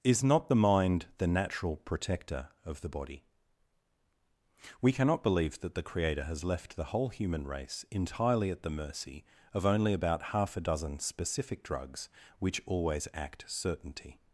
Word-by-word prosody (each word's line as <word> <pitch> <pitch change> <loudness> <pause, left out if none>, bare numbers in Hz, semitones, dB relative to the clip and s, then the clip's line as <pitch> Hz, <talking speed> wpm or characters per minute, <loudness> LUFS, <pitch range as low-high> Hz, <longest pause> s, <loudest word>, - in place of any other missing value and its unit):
Is 125 0 +6
not 145 +4 +6
the 135 - +5
mind 95 -5 +6
the 95 - +1
natural 90 -2 +1
protector 65 -3 -4 0.2
of - - -8
the - - -7
body? - - -9 1.6
We 130 +1 +7
cannot 135 +5 +4
believe 85 -7 +2
that - - -7
the - - -2
Creator 75 -4 -1
has 80 -2 -6
left 90 -1 -3
the - - -3
whole 130 0 0
human 85 -9 -3
race 70 -1 -7
entirely 105 +3 +2
at 90 0 -6
the 80 - -3
mercy 75 -2 -7 0.3
of 100 0 -1
only 105 +1 +5
about 85 -4 0
half 100 -1 +1
a 90 - -3
dozen 80 -3 -2
specific - - -3
drugs 65 -1 -6 0.3
which 95 0 0
always 85 -6 -1
act - - -8
certainty. - - -5
90 Hz, 160 wpm, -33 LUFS, 80-105 Hz, 1.6 s, We